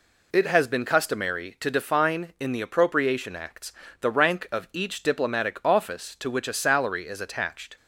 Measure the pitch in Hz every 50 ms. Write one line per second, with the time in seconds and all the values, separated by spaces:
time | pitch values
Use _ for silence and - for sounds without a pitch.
0 | _ _ _ _ _ _ - 185 185 160 175 170 143 117 131 123 120 - 156 160
1 | - - 139 104 98 92 90 85 87 95 - _ - 143 131 135 - - 151 151
2 | 156 160 160 165 175 165 _ _ 135 131 127 117 107 - - 170 170 175 - 151
3 | 139 131 131 127 - 104 90 85 82 - _ - - - _ - - - - _
4 | - 120 113 135 151 165 180 175 - - - 110 92 _ - 170 196 202 - -
5 | - 147 143 - 131 117 117 117 113 104 - - - 143 180 214 - - 90 85
6 | - - - _ - 131 120 127 - - 113 - - 143 139 143 131 107 92 87
7 | 87 76 101 98 98 - - - 101 85 - - - - - _ _